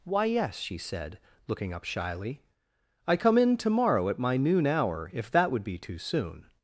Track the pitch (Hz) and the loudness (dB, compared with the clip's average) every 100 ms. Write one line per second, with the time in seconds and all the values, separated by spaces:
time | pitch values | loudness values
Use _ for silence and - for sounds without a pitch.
0 | 175 196 220 233 147 - - 85 - 85 | -2 0 2 2 0 -4 -8 -8 -6 -6
1 | 78 101 _ _ - - 98 85 - 104 | -8 -12 _ _ -6 -4 -4 -6 -6 -4
2 | 87 87 104 147 _ _ _ _ _ _ | -4 -6 -8 -10 _ _ _ _ _ _
3 | - 175 226 233 247 247 220 220 240 113 | 0 4 6 6 6 4 2 2 4 2
4 | 92 - 123 131 143 185 143 160 113 80 | 2 0 0 2 2 4 2 2 0 -2
5 | 80 147 - 170 180 123 98 90 - 87 | -6 -8 0 2 2 -2 -4 -8 -8 -10
6 | - 165 85 82 - _ | -4 -4 -4 -8 -20 _